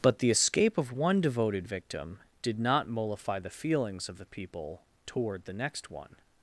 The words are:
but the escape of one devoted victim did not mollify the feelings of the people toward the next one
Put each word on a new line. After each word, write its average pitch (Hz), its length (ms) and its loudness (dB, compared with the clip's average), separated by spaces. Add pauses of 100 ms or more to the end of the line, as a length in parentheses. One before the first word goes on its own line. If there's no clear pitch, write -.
but 127 180 6
the 123 120 4
escape - 460 4
of 127 140 -2
one 170 300 2
devoted 110 460 2
victim 90 540 -8 (220)
did 113 200 -2
not 127 280 2
mollify 107 520 -2
the 98 100 -8
feelings 123 580 -2
of 90 80 -12
the 98 80 -14
people 85 580 -10 (240)
toward 104 380 -4
the 92 80 -10
next 127 380 -8
one 76 200 -12 (320)